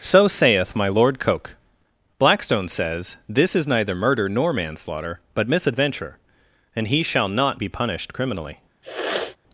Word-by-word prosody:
So 195 +2 +8
saith 95 - +3
my 100 -3 0
Lord 120 +7 +3
Coke. - - -2 0.6
Blackstone - - +3
says, 85 +3 -3
"This 170 - +3
is 165 -6 +1
neither 110 -7 +1
murder 110 +2 +1
nor 125 - 0
manslaughter, 85 - -6
but 110 0 0
misadventure, 145 -3 -1 0.6
and 110 -1 -3
he 145 +7 +2
shall 130 - +1
not 130 +8 -1
be 100 - -5
punished - - -5
criminally." - - -6
110 Hz, 140 wpm, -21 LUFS, 95-140 Hz, 0.6 s, So